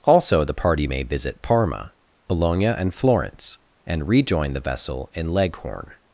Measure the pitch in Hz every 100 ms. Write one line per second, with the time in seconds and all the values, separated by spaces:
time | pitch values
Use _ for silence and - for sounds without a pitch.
0 | - 170 - 82 73 - 87 78 73 65
1 | 62 71 - - - 117 101 52 - _
2 | _ _ - 87 85 87 107 117 92 -
3 | 131 113 - - - - _ _ - 82
4 | 73 123 135 85 71 67 65 65 - 65
5 | 65 - 82 92 95 - 67 50 50 -
6 | _